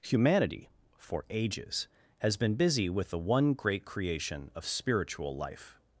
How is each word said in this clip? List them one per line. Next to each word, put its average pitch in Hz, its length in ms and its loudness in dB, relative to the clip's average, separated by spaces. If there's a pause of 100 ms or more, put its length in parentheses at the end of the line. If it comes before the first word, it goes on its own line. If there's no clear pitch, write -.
Humanity, 127 640 2 (300)
for - 320 -6
ages, - 580 -4 (300)
has 107 180 0
been 107 200 2
busy 131 340 2
with 92 220 -2
the 85 80 -2
one 131 340 4
great 101 320 0
creation 80 680 -4
of 82 100 -10
spiritual 80 720 -2
life. - 420 -10 (200)